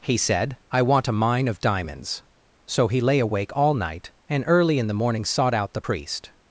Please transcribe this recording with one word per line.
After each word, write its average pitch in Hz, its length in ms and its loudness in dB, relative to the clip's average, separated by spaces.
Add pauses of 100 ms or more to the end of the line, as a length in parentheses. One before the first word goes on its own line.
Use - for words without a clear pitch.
He 123 140 0
said: 110 400 0 (140)
"I 127 100 2
want 131 280 2
a 107 100 0
mine 120 260 2
of 113 140 -2
diamonds!" 85 600 -4 (440)
So 120 220 0
he 120 140 0
lay 135 180 2
awake 104 340 -2
all 147 200 2
night, 85 380 -6 (180)
and 143 180 -2
early 165 320 4
in 110 80 -2
the 104 120 -2
morning 113 260 0
sought 127 280 0
out 104 200 -2
the - 80 -6
priest. - 500 -6 (220)